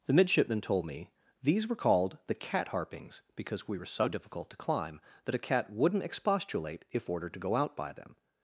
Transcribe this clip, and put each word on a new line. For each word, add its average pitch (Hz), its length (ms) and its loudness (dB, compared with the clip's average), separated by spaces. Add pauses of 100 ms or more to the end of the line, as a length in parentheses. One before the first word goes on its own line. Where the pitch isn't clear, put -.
The 143 80 2
midshipman 139 480 4
told 95 240 2
me 76 260 -8 (320)
these 196 240 2
were 233 80 -2
called 95 420 4 (100)
the - 80 0
cat - 340 -2
harpings, - 520 -6 (140)
because 101 320 -6
we 104 100 -2
were 87 100 -8
so - 220 2
difficult 87 420 -6
to - 60 -18
climb, 80 440 -2 (240)
that 117 120 -2
a 123 40 -2
cat 127 300 0
wouldn't 160 340 2
expostulate 87 880 -2
if - 160 -2
ordered 87 260 -2
to 92 60 -10
go 95 160 0
out 143 200 0
by 71 180 -6
them. - 220 -18 (280)